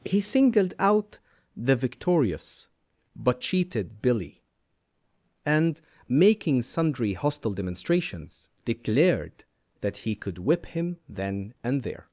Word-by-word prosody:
He 200 +1 +1
singled 215 -3 +4
out 210 +1 +2 0.4
the 135 +3 +3
victorious 130 - -1 0.5
but 125 0 0
cheated 120 - -2
Billy, 115 - -1 1.0
and, 155 +2 +2 0.3
making 160 - +4
sundry 125 - 0
hostile 145 0 -1
demonstrations, 95 - -3 0.2
declared 120 +9 +1 0.4
that 100 0 -3
he 110 +1 -3
could 95 -3 -8
whip 160 - +1
him 170 +1 -4
then 100 +2 -5
and 130 +2 -1
there. - - -8
135 Hz, 110 wpm, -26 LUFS, 105-175 Hz, 1.0 s, singled